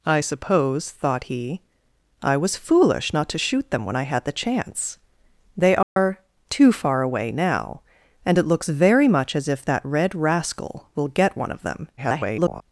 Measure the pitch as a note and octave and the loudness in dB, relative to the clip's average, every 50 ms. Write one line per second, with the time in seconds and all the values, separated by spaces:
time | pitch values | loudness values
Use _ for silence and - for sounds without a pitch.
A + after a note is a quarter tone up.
0 | _ D#3+ D#3 D3+ D3 - D3 C3 - - G3 E3+ C3+ C3+ C3+ D3+ - - - _ | _ 0 0 0 0 -2 -6 -8 -2 0 2 2 2 0 -2 -4 -6 -10 -12 _
1 | - C#3+ B2+ B2+ - - C3 B2 A#2+ B2 E3 F#3 _ _ _ _ _ _ _ _ | -2 -2 -2 -2 -4 -8 -8 -8 -6 -8 -10 -10 _ _ _ _ _ _ _ _
2 | _ _ _ _ - C#3+ C#3 C#3 D#3+ G3 - - - - D#4+ F4 F4 F#3 - C2 | _ _ _ _ -2 0 0 0 0 -2 -4 -6 -2 2 4 6 6 4 4 0
3 | - - - D3+ D3+ - - D#3+ - - - C4+ C4+ _ - A#2+ G#2+ F#2+ G#2+ C3 | -2 -4 -2 -4 -4 -4 -6 -6 -4 -2 -2 -4 -2 _ -4 -4 -2 -4 -4 -4
4 | C#3 C3+ D3 - - D3 - - - A#3 C4 A#3 - - - - - - - _ | -4 -2 -4 -4 -4 -4 -8 -4 -4 -2 -2 -2 -4 -6 -8 -10 -10 -10 -12 _
5 | _ _ _ _ _ _ _ _ _ _ _ F#3+ F3+ F#3 F#3 - - _ _ F#3+ | _ _ _ _ _ _ _ _ _ _ _ 2 4 4 4 4 0 _ _ 0
6 | F#3+ F#3+ F#3+ _ _ _ _ _ _ _ - - C#4+ B3+ A3 - - D3 C3+ C3 | 0 0 -2 _ _ _ _ _ _ _ 4 6 6 6 6 4 0 0 0 2
7 | C3 B2+ B2+ G#2+ G#2+ A#2 A2 C#3 F3 F#3 C#3 D#2+ A1 - - - _ _ _ _ | 0 0 0 -2 -2 -2 -2 0 0 0 0 0 -2 -6 -12 -16 _ _ _ _
8 | _ _ _ _ _ F#3 F3 F3+ D#3+ D#3 E3+ D#3+ - - D3+ C#3+ F3 F#3+ A3+ C4+ | _ _ _ _ _ 2 4 4 4 2 0 0 0 -4 0 4 4 6 6 6
9 | D4 C4+ F#3+ C#3 C3 - - D3+ C#3 D3+ C#3 C3 - - C#3 - - C#3 D3 D3 | 4 4 4 2 0 -2 -4 -4 -2 -2 -4 -4 -2 -2 -2 -2 -2 -2 -2 0
10 | E3+ F#3+ - E3+ D#3 D#3 E3 E3+ D#3 - - - - - - - - _ _ - | 0 0 -2 -2 0 0 0 0 -2 -6 -10 -10 -12 -12 -12 -16 -18 _ _ -4
11 | D3 C#3 C3+ - F#3 G3 - - B2 - - - - E2+ - - D#3 - _ - | -4 -2 0 0 0 0 0 -4 -8 -8 -8 -8 -6 -8 -6 -6 -12 -16 _ -6
12 | C3 A#2+ - D3 G#2+ G2+ A2 B2+ F3 - - - _ _ | -4 -4 -2 -2 -4 -4 -2 -2 -2 -2 -2 -8 _ _